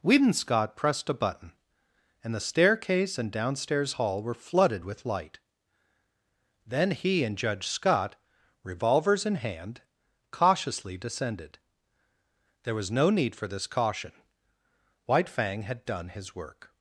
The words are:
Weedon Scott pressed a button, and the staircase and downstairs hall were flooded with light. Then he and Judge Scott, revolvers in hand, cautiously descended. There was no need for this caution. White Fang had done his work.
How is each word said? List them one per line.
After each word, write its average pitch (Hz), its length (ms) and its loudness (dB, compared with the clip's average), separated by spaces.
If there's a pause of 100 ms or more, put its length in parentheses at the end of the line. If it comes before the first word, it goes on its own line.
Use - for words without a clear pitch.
Weedon 247 300 6
Scott 110 420 0
pressed - 340 0
a 156 40 -2
button, 95 400 -4 (680)
and 113 100 -4
the 110 60 -4
staircase 190 760 2
and 113 140 -4
downstairs 139 640 -2
hall 104 320 -2
were 117 120 -4
flooded 135 500 2
with 98 220 -10
light. 92 340 -6 (1300)
Then 147 260 0
he 180 320 0
and 107 140 -2
Judge 104 300 -4
Scott, 107 480 0 (480)
revolvers 135 640 2
in 214 100 0
hand, 104 460 -8 (500)
cautiously 175 680 2
descended. 104 600 -6 (1040)
There 113 120 -4
was 101 160 -4
no 139 180 4
need 160 260 2
for 107 120 -6
this 95 180 -6
caution. - 460 -2 (920)
White 165 240 2
Fang 104 340 -2
had 117 220 -8
done 90 240 -6
his 95 260 -12
work. - 460 -14